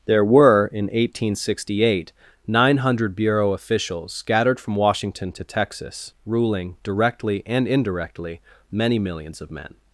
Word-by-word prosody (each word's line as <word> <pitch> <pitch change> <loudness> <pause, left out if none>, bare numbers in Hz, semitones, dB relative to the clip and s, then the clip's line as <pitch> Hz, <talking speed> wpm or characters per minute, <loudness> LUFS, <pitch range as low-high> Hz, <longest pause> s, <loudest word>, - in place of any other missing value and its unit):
There 105 -2 +4
were, 110 -4 +7
in 105 -2 -4
eighteen 115 -2 -1
sixty 105 +1 -5
eight, 105 -4 +1 0.4
nine 125 +6 +5
hundred 120 -7 -1
Bureau 105 -1 +1
officials 95 -4 -4
scattered 115 +6 +1
from 110 -4 -6
Washington 100 -2 -1
to - - -13
Texas, - - -7
ruling, 105 -6 -2
directly 105 -1 -1
and 125 +2 -1
indirectly, 85 -9 -3 0.3
many 115 +3 0
millions 80 -6 -7
of - - -14
men. - - -14
105 Hz, 140 wpm, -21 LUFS, 100-115 Hz, 0.4 s, were